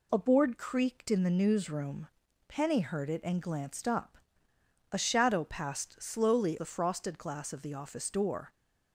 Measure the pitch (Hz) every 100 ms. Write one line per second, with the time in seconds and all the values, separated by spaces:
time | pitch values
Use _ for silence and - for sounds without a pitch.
0 | _ - 254 262 285 233 - 254 254 _
1 | - 202 180 180 202 214 160 151 143 143
2 | 156 _ _ _ _ - 320 285 147 160
3 | 139 165 175 180 170 156 139 - 233 226
4 | - _ _ _ _ _ _ _ _ 190
5 | - 233 247 196 151 - 147 135 - -
6 | - 226 220 240 185 156 160 - 175 185
7 | - 156 165 143 139 139 147 139 143 120
8 | - 196 202 123 143 _ _ _ _